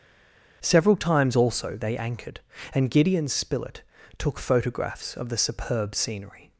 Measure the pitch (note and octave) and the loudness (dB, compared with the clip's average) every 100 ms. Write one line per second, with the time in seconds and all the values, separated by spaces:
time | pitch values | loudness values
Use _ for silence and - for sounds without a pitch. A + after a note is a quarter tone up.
0 | _ _ _ _ _ _ - E3+ F3+ G3+ | _ _ _ _ _ _ 4 4 6 4
1 | E3+ D#3 C3 A#2+ A#2+ - E2+ G2+ A2 A#2+ | 4 4 4 4 2 0 -8 -6 -4 -4
2 | A2+ A#2 - - _ - - C#3 C3 D3 | -4 -6 -10 -16 _ -18 -4 0 4 4
3 | E3 F#3 D3 - - C3 - - - _ | 4 2 0 -4 -2 -4 -4 -14 -20 _
4 | - - D3+ - - B2 G2 - F#2+ - | -20 -4 -4 -4 2 2 2 -4 -6 -6
5 | - - A#2+ A#2 - - - A#2+ G#2 - | -12 -10 -6 -2 -4 -4 -4 -2 -2 -4
6 | - G#2 G2 - - | -6 -6 -10 -18 -20